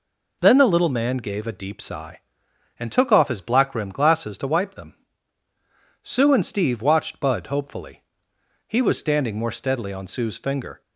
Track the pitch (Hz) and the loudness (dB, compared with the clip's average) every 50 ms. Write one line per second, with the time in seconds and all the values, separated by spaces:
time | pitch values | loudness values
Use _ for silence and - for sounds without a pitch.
0 | _ _ _ _ _ _ _ _ - 190 254 277 277 214 170 170 175 156 131 117 | _ _ _ _ _ _ _ _ 4 6 6 6 6 4 4 2 2 2 0 0
1 | 113 120 131 131 110 107 101 104 104 113 101 - 98 98 104 - - - 87 78 | -2 -2 -2 -2 -4 -4 -4 -4 -4 -6 -8 -6 -8 -8 -8 -10 -10 -10 -10 -10
2 | 80 80 - - _ _ _ _ _ _ _ _ _ _ _ _ 117 113 - - | -10 -12 -16 -20 _ _ _ _ _ _ _ _ _ _ _ _ -8 -2 0 0
3 | 254 254 220 180 147 - 123 95 - - 120 113 - - - 117 104 98 92 - | 4 6 6 4 4 2 -2 -6 -4 0 2 2 2 2 -2 -4 -4 -4 -2 0
4 | 143 156 - - - 107 101 - - 131 151 170 202 190 - - 82 76 - _ | 2 2 2 2 -2 -10 -8 -8 -4 -2 -2 -2 -2 -4 -10 -16 -16 -16 -20 _
5 | _ _ _ _ _ _ _ _ _ _ _ _ _ _ _ _ _ _ _ _ | _ _ _ _ _ _ _ _ _ _ _ _ _ _ _ _ _ _ _ _
6 | _ - - - 277 294 285 226 - - - 208 180 135 120 110 110 143 156 156 | _ -4 0 2 4 4 4 2 2 0 -2 0 0 0 0 0 2 2 2 2
7 | - - - _ - 139 120 95 82 - 139 143 139 139 - 98 80 69 - _ | 0 -4 -8 _ -2 0 0 -2 -4 -4 -4 -4 -4 -6 -10 -10 -10 -10 -16 _
8 | _ _ _ _ _ _ _ _ _ _ _ _ _ _ - 233 247 214 143 - | _ _ _ _ _ _ _ _ _ _ _ _ _ _ -2 0 2 2 0 0
9 | - 156 147 151 135 117 101 107 117 117 107 - - 135 131 123 107 98 98 95 | 0 0 0 0 0 -2 -2 -2 -4 -4 -4 -4 -2 -2 -2 -2 -4 -6 -6 -8
10 | 98 92 - - 120 113 101 - - 139 139 139 107 76 71 _ _ _ _ | -8 -8 -4 -4 -4 -4 -4 -4 -4 -4 -4 -4 -6 -8 -12 _ _ _ _